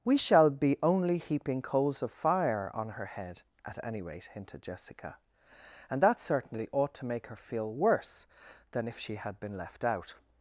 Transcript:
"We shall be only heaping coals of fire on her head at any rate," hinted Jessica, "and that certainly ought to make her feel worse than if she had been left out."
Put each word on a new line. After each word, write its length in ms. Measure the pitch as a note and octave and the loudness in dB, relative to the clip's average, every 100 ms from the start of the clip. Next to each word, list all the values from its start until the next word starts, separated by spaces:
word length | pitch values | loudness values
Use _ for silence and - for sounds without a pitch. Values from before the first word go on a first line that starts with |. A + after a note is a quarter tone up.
"We 140 | A#3+ C#4 | 4 4
shall 320 | - F3 D#3 | 8 8 8
be 280 | C#3 C#3+ C#3 | 6 2 4
only 380 | D#3+ F#3+ F3 F3 | 4 4 2 0
heaping 440 | - D3 - C3 | -2 -4 -2 -4
coals 420 | - C3+ C#3+ C3+ | 0 2 2 0
of 80 | A#2+ | -6
fire 580 | - D#3 F#3 D#3 G#2+ G2 | -2 0 2 2 0 -4
on 180 | - A2 | -6 -6
her 160 | G2+ G2 | -8 -10
head 360 | - F2+ F2+ _ _ | -8 -10 -12 _ _
at 180 | - - | -12 -8
any 180 | A#2 A2 | -8 -6
rate," 300 | E2+ D#2+ - | -8 -10 -12
hinted 300 | G#2+ G2 C#2 | -12 -12 -12
Jessica, 560 | - F2+ - - D#2+ - _ _ _ - - - - | -10 -10 -12 -12 -14 -14 _ _ _ -20 -20 -20 -6
"and 100 | B2+ | 4
that 200 | G3 A#3+ | 4 4
certainly 500 | - C#3+ - A2 A2+ | 0 0 0 -8 -2
ought 220 | C#3 C#3 | 0 0
to 100 | - B2 | -2 -6
make 220 | A#2+ - | -6 -6
her 80 | G#2+ | -18
feel 360 | - A#2 A2 | -8 -4 -4
worse 540 | A#2+ G#3 F#3 - - - - - - _ | 0 2 2 0 -10 -12 -20 -20 -20 _
than 140 | B2 A#2 | -4 -4
if 120 | - | -6
she 160 | - | -8
had 260 | G#2 G#2 G2 | -6 -8 -8
been 160 | G#2 G2 | -8 -8
left 260 | F2 - | -10 -2
out." 320 | A#2+ A2 - - _ _ | 0 0 -6 -16 _ _